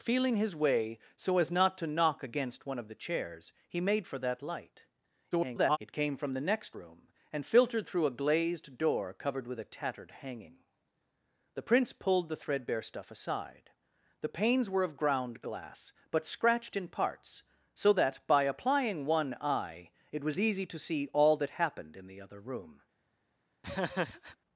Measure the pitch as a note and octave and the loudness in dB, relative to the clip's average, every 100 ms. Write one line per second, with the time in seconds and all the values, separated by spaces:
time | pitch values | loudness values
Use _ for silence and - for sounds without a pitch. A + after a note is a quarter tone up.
0 | - B3+ B3+ A3 G#3+ D#3+ D3 A#2+ A2 A2+ | 2 2 2 2 0 2 4 4 2 -6
1 | - - - F#3 D3+ F3 F#3 F#3 D#3+ D#3 | -16 -6 2 2 4 4 2 2 -4 2
2 | E3 D3 B2+ C3 C3 - C#3 B2+ G#2+ A2 | 2 2 -6 -4 -4 -6 -6 -6 -8 -12
3 | - E3+ F2+ E2 - _ _ F3 F#3 G#3+ | -4 -4 -4 -8 -12 _ _ -2 0 0
4 | E3+ C3 B2+ B2+ D3 D#3 F2+ - _ _ | -2 -2 -2 -2 -6 -8 -10 -20 _ _
5 | _ _ _ E3+ C#3 A#2+ C#3+ D3+ G#2+ - | _ _ _ 0 0 2 2 2 -2 -2
6 | D3 C3+ C#3 C3 D3+ G#3+ - G#2+ E2+ E2+ | -2 -2 -2 -2 -2 -2 -4 -12 -14 -18
7 | _ _ _ D3+ C#3 A3+ B3+ A#3 F3 F3+ | _ _ _ -8 4 4 6 -2 -2 0
8 | D3+ B2 C#3+ D#3 E3 E3+ - B2+ D#3+ B2 | 0 2 2 2 2 -4 -10 0 0 2
9 | F#2 G2 C#3+ C3 A#2+ A#2 G#2 - C3+ A#2 | -4 -4 -4 -4 -6 -8 -8 -6 -6 -6
10 | F2+ - C3+ A#2+ E2+ - _ _ _ _ | -16 -12 -10 -10 -14 -20 _ _ _ _
11 | _ _ _ _ _ - - A#3+ C4 - | _ _ _ _ _ -12 2 4 4 -2
12 | G3 F#3 E3 D#3 - C#3 B2 A2+ - G#2 | 2 2 2 -6 -2 -4 -2 -4 -4 -12
13 | - - - C3+ D2 C2+ _ _ _ _ | -10 -8 -4 -4 -6 -14 _ _ _ _
14 | _ _ D3+ - A3 C4 G3+ F#3+ F3+ C#3+ | _ _ -8 0 2 2 2 0 0 2
15 | D3 C3+ B2 A2+ B2+ G2+ D#2+ - - _ | 2 2 -2 -6 -8 -8 -10 -14 -16 _
16 | _ D#3+ D#3 - A#3 A#3 - G3+ F3+ - | _ -2 0 2 4 4 -2 -6 -6 -2
17 | C#3 C#2+ - - _ _ _ - G#3 F#3 | -2 -2 -12 -14 _ _ _ 2 4 6
18 | C3+ - - C#3+ C#3 C3+ B3 C#4+ B3 F3 | 2 0 4 4 4 0 0 2 0 -2
19 | C#3 D#3+ C#3+ B2+ D3 C3 F2+ E2 F2 _ | 2 2 0 -2 0 0 -2 -10 -16 _
20 | _ D3+ D3 D3 A3 F#3+ F#3+ D#3+ - D#3 | _ -4 -2 2 2 0 -4 -6 -2 -2
21 | C#3 D3 D3+ D3+ C#3+ - E3 - D#2 F2+ | 0 6 6 6 0 0 -2 -2 -14 -14
22 | F#2+ F#2+ G2 G2+ G#2+ B2 E2 - _ _ | -14 -14 -14 -14 -8 -8 -10 -20 _ _
23 | _ _ _ _ _ _ - F#3 F3+ F#3+ | _ _ _ _ _ _ -8 -4 -2 -2
24 | E3 - - - _ | -4 -6 -20 -20 _